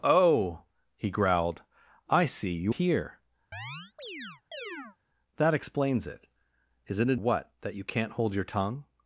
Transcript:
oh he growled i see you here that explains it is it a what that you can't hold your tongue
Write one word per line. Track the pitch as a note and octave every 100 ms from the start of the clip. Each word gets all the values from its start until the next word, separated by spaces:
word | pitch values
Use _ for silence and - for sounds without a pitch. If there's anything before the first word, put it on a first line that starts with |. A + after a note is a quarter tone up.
oh | C3+ E3 F3+ C#3 F#2+ E2 _ _ _
he | _ G#2+
growled | F#2 F#2+ F2+ E2+ F2 _ _ _ _ -
i | D#3+
see | D#3 - G2
you | E2+ F#2+
here | - F3+ C3 D2 - _ _ _ - B5+ D3 - - A#4+ E4 G#3+ D3+ _ D5+ A4+ F4 B3 _ _ _ _
that | - D#3
explains | D#3 - - C#3 B2 E2
it | - _ _ _ _ _ _ -
is | G2+
it | B2
a |
what | B2+ A2 F#2+ - _
that | G#2
you | G2+
can't | G2 - A2+
hold | - A2+
your | G2
tongue | F#2 G#2 G2 C3+ - _